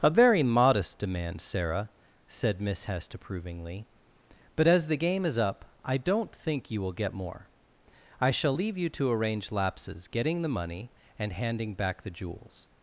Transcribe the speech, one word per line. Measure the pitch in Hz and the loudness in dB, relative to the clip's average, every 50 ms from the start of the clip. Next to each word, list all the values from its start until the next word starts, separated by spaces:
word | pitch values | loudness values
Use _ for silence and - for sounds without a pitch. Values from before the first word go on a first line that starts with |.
| - | 4
"A | 151 | 4
very | 160 214 247 247 220 175 | 6 6 6 8 6 6
modest | 139 123 117 120 123 135 127 104 92 - - | 4 4 6 6 6 6 6 4 0 -2 -4
demand, | - 104 95 90 87 85 85 85 85 | -4 -4 -2 -2 -2 -2 -4 -4 -6
Sarah," | - - - 98 87 82 80 95 110 - _ _ _ _ _ _ _ | -8 -4 -2 0 0 0 0 -2 -4 -6 _ _ _ _ _ _ _
said | _ - - - 113 101 92 | _ -6 -2 0 0 0 0
Miss | 104 101 98 - - | -2 -2 -2 -2 -4
Hest | - 98 85 - - - | -4 -4 -4 -6 -8 -12
approvingly, | 95 - - 98 90 85 90 85 85 85 85 90 101 110 _ _ _ _ _ _ _ _ _ - - - - _ | -14 -8 -6 -8 -6 -6 -8 -8 -8 -8 -8 -8 -10 -12 _ _ _ _ _ _ _ _ _ -20 -20 -20 -8 _
"but | - 160 | 2 4
as | 165 175 180 156 | 6 6 4 4
the | 156 | 0
game | 156 139 160 175 185 190 185 | 0 0 0 0 0 0 0
is | 165 120 113 | 0 2 2
up | 110 98 95 - - - _ _ - | 2 0 0 -4 -14 -20 _ _ -4
I | - 131 | -2 -2
don't | 135 127 175 196 226 220 160 - | 0 2 2 0 0 0 -4 -10
think | - - 160 151 135 - - | -6 -4 -2 -2 -2 -4 -4
you | 113 104 | -4 -2
will | 98 95 | -2 -2
get | 87 110 104 95 - | -2 -2 -2 -2 -2
more. | 95 92 85 - - - _ _ _ _ _ _ _ _ - - - - - - - | -4 -6 -6 -8 -12 -16 _ _ _ _ _ _ _ _ -20 -20 -20 -20 -20 -4 0
I | 127 135 | 2 2
shall | 135 - - 147 | 2 2 2 2
leave | 135 156 202 220 202 | 2 2 -2 -2 -2
you | 180 175 165 | -2 -4 -4
to | - - 139 127 | -2 0 0 2
arrange | 120 110 110 110 110 107 101 - | 2 2 2 0 0 -2 -4 -2
lapses | 107 101 95 95 - - - - 87 90 - - | 0 0 0 0 -2 -4 -8 -8 -8 -10 -12 -4
getting | - 113 120 151 170 170 | -4 -2 0 0 0 0
the | 165 156 | -2 -2
money | 127 90 87 85 85 90 110 120 _ - - - _ | -2 -2 -2 -4 -6 -8 -10 -14 _ -20 -20 -20 _
and | - 107 107 | -6 -4 -4
handing | 90 87 123 117 117 110 113 107 101 | -2 -2 -2 -2 -2 -2 -4 -4 -4
back | 92 101 92 90 - | -2 -2 -2 -2 -4
the | - 98 | -8 -10
jewels. | 85 - 95 85 82 - - - - - - _ _ _ | -8 -6 -8 -8 -8 -10 -14 -18 -20 -20 -20 _ _ _